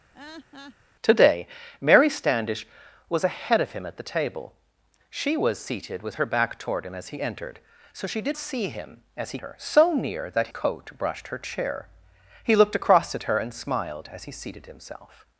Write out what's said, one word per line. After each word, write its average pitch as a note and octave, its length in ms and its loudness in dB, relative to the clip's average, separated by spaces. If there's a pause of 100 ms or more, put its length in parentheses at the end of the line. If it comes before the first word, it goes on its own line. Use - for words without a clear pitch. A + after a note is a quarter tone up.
(1040)
Today G2 440 6 (340)
Mary G#3 280 8
Standish A2+ 580 -2 (420)
was E3+ 160 0
ahead G3 360 0
of - 120 -2
him F#2 140 -8
at E2+ 100 -10
the A#2 60 -12
table. E2 520 -6 (540)
She - 280 -4
was A#2+ 260 0
seated G2+ 400 -6
with G#2+ 140 -8
her C#3+ 100 -2
back A#2 320 0
toward F#2 260 -4
him F#2 100 -10
as F#2 140 -10
he D3 140 -8
entered, F#2 400 -6 (340)
so - 140 -8
she A3 140 -4
did C#4+ 160 -4
see A3 320 -6
him E2 320 -12 (160)
as A2+ 140 -6
he - 80 -8
her, - 180 -12
so E4 360 6
near F#2 360 -2
that A2+ 180 0
coat - 500 -4
brushed - 300 -4
her B2+ 100 -6
chair. - 500 -6 (560)
He A3+ 120 4
looked G#3 200 6
across E3+ 400 4
at - 80 -6
her A2 140 0
and A#2+ 160 -4
smiled E2+ 580 -4
as - 120 -14
he - 80 -12
seated F2 340 -12
himself. - 600 -18 (140)